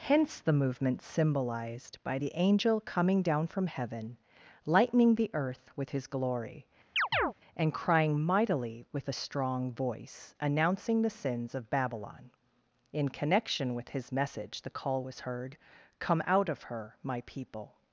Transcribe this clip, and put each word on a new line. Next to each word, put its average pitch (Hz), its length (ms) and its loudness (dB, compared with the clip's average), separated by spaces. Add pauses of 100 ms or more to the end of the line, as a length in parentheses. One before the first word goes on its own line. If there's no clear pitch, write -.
Hence 302 340 4
the 160 140 2
movement 131 500 2
symbolized 123 1000 -2
by 131 140 -2
the 135 220 -2
angel 202 420 4
coming 190 420 2
down 160 280 2
from 190 180 -2
heaven, 120 500 -6 (480)
lightening 233 520 6
the 220 160 0
earth 135 420 -4
with 139 160 -4
his 135 160 -2
glory, 127 640 -4 (880)
and 160 160 2
crying 156 480 2
mightily 151 720 0
with 143 160 -4
a 135 40 -4
strong 127 600 -2
voice, 117 680 -6
announcing 170 640 2
the 220 80 0
sins 120 440 -4
of 123 160 -6
Babylon. 127 600 -4 (640)
In 147 160 0
connection 147 640 0
with 120 160 -8
his 123 240 -6
message 127 480 -4
the 135 100 -10
call 131 320 -4
was 131 200 -12
heard, 127 340 -8 (420)
"Come 165 260 0
out 185 240 2
of 151 220 -4
her, 110 320 -10
My 127 200 -4
people." 117 520 -12 (180)